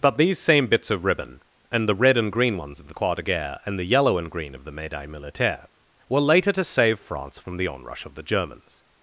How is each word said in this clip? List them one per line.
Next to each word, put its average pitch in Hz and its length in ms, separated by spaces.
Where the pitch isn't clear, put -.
But 131 160
these 170 220
same 147 260
bits 110 240
of 92 160
ribbon 69 380
and 113 160
the 104 80
red 123 220
and 107 140
green 117 260
ones 73 240
of 76 80
the - 80
Croix 90 200
de 85 80
Guerre 80 420
and 101 120
the 90 80
yellow 120 320
and 82 140
green 76 240
of 65 80
the 73 80
Médaille 76 380
Militaire 76 580
were 135 120
later 170 320
to 190 100
save 113 380
France 71 360
from 90 200
the 90 100
onrush 64 380
of 69 100
the 78 80
Germans. 73 600